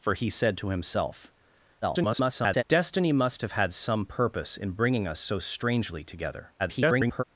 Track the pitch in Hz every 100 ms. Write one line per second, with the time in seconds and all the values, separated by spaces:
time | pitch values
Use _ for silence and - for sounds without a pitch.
0 | - 92 113 - 117 98 101 95 - 104
1 | 69 - - _ _ _ _ _ 95 175
2 | 170 117 127 - 110 123 - 160 175 196
3 | 175 143 127 - 107 - 95 - - 110
4 | 95 - 120 - 76 - 101 92 120 123
5 | 92 80 - 98 - - 120 120 104 80
6 | 76 85 78 - - _ 92 - 151 123
7 | 120 - 127